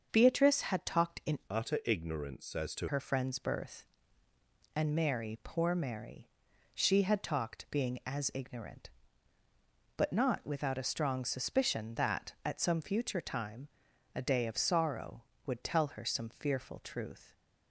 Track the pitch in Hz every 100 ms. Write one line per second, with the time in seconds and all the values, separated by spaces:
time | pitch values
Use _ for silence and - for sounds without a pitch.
0 | _ 220 247 - 285 285 - 185 - 175
1 | 170 - - 143 _ 107 113 147 - 95
2 | 82 80 71 65 - 82 78 - 82 139
3 | - 135 127 131 - 120 - - - _
4 | _ _ _ _ _ _ _ 151 156 151
5 | 160 123 110 110 - - 170 180 135 110
6 | 117 - - _ _ _ _ - - 196
7 | 185 208 - 143 113 - - 147 127 123
8 | - 139 139 135 127 120 87 - - -
9 | - _ _ _ _ _ _ _ _ -
10 | - 180 269 - - 143 139 131 127 -
11 | 147 131 123 - - 262 254 - 110 117
12 | 123 98 - - 151 - - 165 - 208
13 | - 180 - 123 107 110 147 _ _ _
14 | _ 127 127 127 113 - - 175 160 120
15 | - 117 - _ - 120 - 165 147 -
16 | 110 - 117 - 147 135 - - - -
17 | 104 - - _ _ _ _